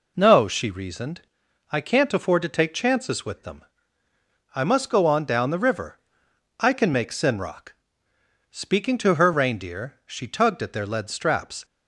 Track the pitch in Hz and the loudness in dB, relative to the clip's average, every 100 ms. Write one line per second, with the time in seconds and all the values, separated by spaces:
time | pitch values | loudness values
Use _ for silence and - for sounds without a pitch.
0 | _ - 202 180 101 - 113 92 95 - | _ 2 8 8 6 -4 -6 -6 -10 -10
1 | 127 170 _ _ _ _ _ 151 - 254 | -10 -12 _ _ _ _ _ -6 0 2
2 | 285 190 - 175 165 - 160 - 240 262 | 2 0 2 0 0 0 -2 0 0 0
3 | - 127 - 98 - 73 _ _ _ _ | -2 -6 -6 -10 -12 -16 _ _ _ _
4 | _ _ _ _ _ 135 143 262 269 220 | _ _ _ _ _ -4 0 0 2 2
5 | 165 151 147 120 127 175 254 185 78 - | 4 2 0 0 0 0 -2 -2 -8 -14
6 | _ _ _ _ _ - 240 262 208 131 | _ _ _ _ _ 0 0 2 2 2
7 | 107 - 147 110 87 - - _ _ _ | -2 -2 0 0 -6 -10 -20 _ _ _
8 | _ _ _ _ _ - - 196 202 254 | _ _ _ _ _ -16 -2 -2 -2 0
9 | 208 156 180 151 131 110 90 87 131 _ | 2 4 2 4 0 -2 -8 -10 -12 _
10 | _ - 120 - 226 185 104 110 101 110 | _ -12 -12 0 0 0 -8 -6 -4 -6
11 | 98 - 165 113 - - - _ | -6 -4 -2 -2 -6 -18 -18 _